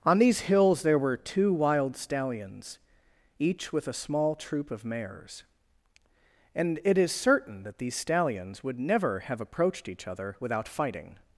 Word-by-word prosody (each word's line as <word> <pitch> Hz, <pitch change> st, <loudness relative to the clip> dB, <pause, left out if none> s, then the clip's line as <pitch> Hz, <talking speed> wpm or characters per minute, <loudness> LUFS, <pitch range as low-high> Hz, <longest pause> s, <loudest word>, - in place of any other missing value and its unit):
On 175 Hz, +3 st, +6 dB
these 235 Hz, -1 st, +6 dB
hills 195 Hz, -1 st, +5 dB
there 155 Hz, -1 st, +5 dB
were 135 Hz, -3 st, 0 dB
two 195 Hz, -, +1 dB
wild 145 Hz, -5 st, +2 dB
stallions, 125 Hz, -9 st, -6 dB, 0.6 s
each 175 Hz, +3 st, -2 dB
with 150 Hz, -2 st, -2 dB
a 130 Hz, -, -4 dB
small 150 Hz, +4 st, -1 dB
troop 150 Hz, -2 st, -6 dB
of 115 Hz, -1 st, -8 dB
mares; 115 Hz, -4 st, -9 dB, 1.1 s
"and 165 Hz, -1 st, -1 dB
it 195 Hz, -1 st, +4 dB
is 180 Hz, -3 st, +5 dB
certain 180 Hz, -, +2 dB
that 105 Hz, +1 st, -13 dB
these 125 Hz, 0 st, -5 dB
stallions 105 Hz, -, -1 dB
would 130 Hz, -2 st, -6 dB
never 200 Hz, -, +1 dB
have 120 Hz, +5 st, -7 dB
approached 175 Hz, -, -2 dB
each 90 Hz, 0 st, -11 dB
other 95 Hz, +2 st, -8 dB
without 120 Hz, -3 st, -4 dB
fighting. -, -, -5 dB
145 Hz, 160 wpm, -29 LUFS, 115-175 Hz, 1.1 s, On